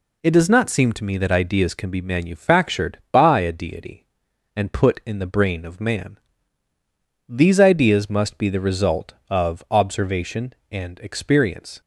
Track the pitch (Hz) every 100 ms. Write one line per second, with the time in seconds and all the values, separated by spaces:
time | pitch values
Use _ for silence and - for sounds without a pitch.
0 | _ _ 165 170 170 240 226 - 127 -
1 | 101 95 92 90 90 98 87 - 95 92
2 | 90 90 85 90 - 170 175 - 80 -
3 | _ 123 160 127 87 82 87 - - -
4 | _ _ _ _ _ - 98 - 127 -
5 | - 101 92 104 98 85 82 87 110 107
6 | 95 101 _ _ _ _ _ _ _ _
7 | _ _ _ 120 175 190 196 170 117 104
8 | 101 104 104 _ 101 95 98 92 98 80
9 | - _ _ 95 85 80 - 110 98 -
10 | 95 95 87 110 127 _ _ 101 90 87
11 | 107 - - 143 110 76 - -